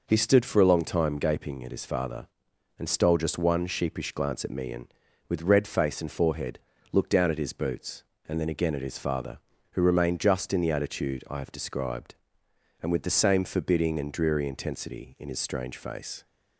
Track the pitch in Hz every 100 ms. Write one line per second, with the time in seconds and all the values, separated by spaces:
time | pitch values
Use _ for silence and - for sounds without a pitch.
0 | _ 110 - 131 - 104 95 87 82 87
1 | 78 73 78 76 73 67 62 60 - 69
2 | 64 58 57 _ _ _ _ _ 82 -
3 | 92 85 80 - 85 85 90 - 85 -
4 | - - 71 64 - 67 64 60 60 _
5 | _ _ _ 82 82 101 107 - 78 -
6 | 78 - 82 76 64 - _ _ _ 95
7 | - 95 87 78 71 - 69 62 - -
8 | _ _ - 80 80 78 85 73 67 -
9 | 71 65 60 57 _ _ _ - 90 87
10 | 87 87 101 92 - 92 82 76 71 -
11 | 69 65 - 69 67 71 - 69 64 60
12 | - - _ _ _ _ _ _ 85 85
13 | 90 - 104 95 92 92 80 85 82 78
14 | 71 78 80 76 71 67 80 69 - 58
15 | 62 - 71 64 - 67 64 - - 53
16 | - - _ _ _